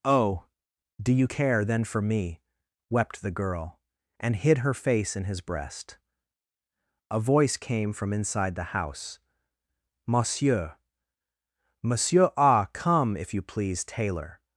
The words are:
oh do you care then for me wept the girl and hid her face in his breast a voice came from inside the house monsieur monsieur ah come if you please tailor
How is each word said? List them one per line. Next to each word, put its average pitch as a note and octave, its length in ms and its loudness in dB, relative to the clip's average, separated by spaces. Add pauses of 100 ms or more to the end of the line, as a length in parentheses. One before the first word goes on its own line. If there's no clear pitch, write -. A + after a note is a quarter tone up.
oh A2+ 420 2 (560)
do B2+ 120 4
you C3 140 4
care B2 400 0
then A2+ 200 0
for A2 180 -2
me G#2 380 -2 (500)
wept A#2 320 -2
the G#2 80 -2
girl F2 500 -6 (380)
and A#2 180 -2
hid C#3+ 220 4
her B2+ 160 0
face A2+ 420 0
in F#2+ 80 -4
his F#2+ 160 -6
breast - 580 -10 (1120)
a A2 100 -2
voice C3+ 360 4
came G#2+ 360 -4
from G2+ 200 -4
inside G2+ 420 -2
the F2 200 -8
house D#2+ 440 -8 (880)
monsieur A#2 680 0 (1040)
monsieur C#3+ 540 4
ah B2+ 360 6
come C#3+ 440 0
if F2 160 -8
you G2 100 -2
please G2 420 -4
tailor F2 560 -6 (160)